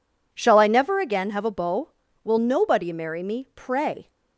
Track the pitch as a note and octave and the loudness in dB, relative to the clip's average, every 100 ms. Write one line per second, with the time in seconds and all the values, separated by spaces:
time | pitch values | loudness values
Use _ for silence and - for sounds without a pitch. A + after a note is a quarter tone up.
0 | _ _ _ - A#3+ G#3+ G#3+ A#3 C#4 G4 | _ _ _ -2 4 6 6 4 2 -2
1 | D#4+ G3+ F#3+ G#3 A3 F#3 F3 F#3+ D#4+ _ | -2 -4 -4 -4 -6 -4 -4 -4 -6 _
2 | _ _ - A3+ A#3 C#4+ G#4 A#3 F3 E3 | _ _ -2 0 2 0 2 0 0 -6
3 | D#3+ E3 F#3+ A#3 C4+ - - B3+ C#4+ - | -6 -6 -6 -8 -10 -20 -6 -4 -4 -6
4 | - _ _ | -16 _ _